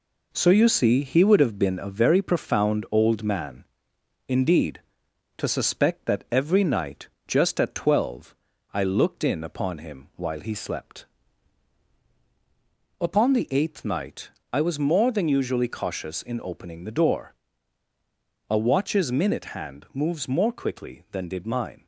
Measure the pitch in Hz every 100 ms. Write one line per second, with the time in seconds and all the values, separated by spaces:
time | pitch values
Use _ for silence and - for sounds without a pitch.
0 | _ _ _ - 175 202 226 - 113 127
1 | 139 165 202 202 127 101 98 92 98 98
2 | 120 185 - 175 - 110 107 107 - 110
3 | 113 110 107 95 73 64 - _ _ _
4 | _ _ - 127 131 170 85 67 _ _
5 | _ _ _ - 135 - - - 151 -
6 | - 101 - 127 147 190 185 104 73 71
7 | - _ - 131 170 - 127 - - 143
8 | 73 62 - _ _ _ _ 104 98 98
9 | 180 _ 147 85 80 - 98 82 80 69
10 | 69 - 85 80 110 104 - 78 - -
11 | - _ _ _ _ _ _ _ _ _
12 | _ _ _ _ _ _ _ _ _ _
13 | 175 202 254 262 - 135 156 - 110 85
14 | 69 - - _ _ 127 165 147 143 180
15 | 247 214 165 139 123 127 120 - 92 -
16 | 78 - - 120 - 85 90 85 92 120
17 | 160 76 55 _ _ _ _ _ _ _
18 | _ _ _ _ _ 110 113 156 - -
19 | 143 127 202 123 - 98 76 69 - 131
20 | 156 160 - 139 226 - 110 - 71 65
21 | _ 95 90 92 101 123 90 57